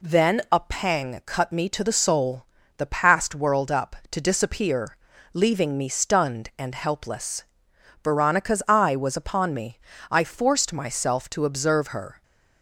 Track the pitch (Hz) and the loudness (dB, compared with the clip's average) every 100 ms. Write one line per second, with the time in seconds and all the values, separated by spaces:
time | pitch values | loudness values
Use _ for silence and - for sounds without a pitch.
0 | 175 165 160 220 - 170 - - 190 160 | 4 4 4 2 2 0 0 -4 -2 -2
1 | 131 120 - - 170 170 190 - 190 - | -4 -10 -6 -2 -2 -2 -4 -2 -2 0
2 | - 156 127 123 _ _ _ - 147 - | 2 2 0 -6 _ _ _ -10 -8 2
3 | 180 160 - 147 147 139 139 139 - - | 6 6 2 -2 0 0 2 -2 -2 -14
4 | - 170 151 190 - - 202 127 107 - | -10 -2 -2 0 -2 -2 -2 -2 -4 -12
5 | _ - - 175 220 196 151 139 135 - | _ -20 -10 0 2 2 0 0 -4 -4
6 | - 196 147 117 113 - 131 127 156 151 | 2 2 2 -4 -12 -10 -10 -6 -6 -6
7 | 120 107 - - - _ _ _ - _ | -8 -8 -8 -10 -12 _ _ _ -20 _
8 | 151 147 147 175 - 208 - 214 180 135 | 0 2 2 2 0 -2 2 4 4 2
9 | 135 - - 196 185 135 110 - - - | -2 -4 -4 -2 -2 -4 -8 -14 -20 -20
10 | - 165 165 - 247 277 - 156 123 - | -2 0 0 0 0 2 -2 -4 -6 -4
11 | 135 127 - - 147 139 156 156 143 107 | -2 -2 -4 -4 -4 0 2 2 0 -8
12 | 95 - _ _ _ _ | -10 -18 _ _ _ _